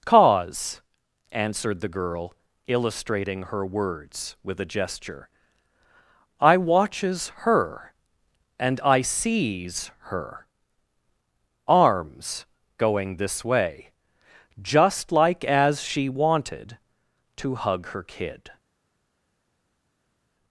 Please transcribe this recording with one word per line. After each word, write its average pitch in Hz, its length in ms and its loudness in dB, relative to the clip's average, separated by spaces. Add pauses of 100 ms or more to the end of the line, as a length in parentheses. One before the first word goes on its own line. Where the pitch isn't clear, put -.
"'Cause," 110 760 4 (500)
answered 107 500 -4
the 101 80 -6
girl, 87 440 -6 (320)
illustrating 104 800 -4
her 98 200 -6
words 92 800 -6
with 95 180 -8
a 98 60 -4
gesture, 85 640 -8 (1080)
"I 160 180 6
watches 185 720 0 (120)
her, 151 520 0 (640)
and 127 240 -2
I 135 220 4
sees 107 880 -4 (140)
her - 420 -8 (1200)
arms 110 760 2 (320)
going 98 400 0
this 98 280 -4
way, 101 460 -2 (680)
just 156 520 2
like 170 320 4
as 143 380 2
she 139 260 -4
wanted 139 680 -2 (580)
to 131 200 -4
hug 92 320 -2
her 98 140 -10
kid." - 500 -12 (2000)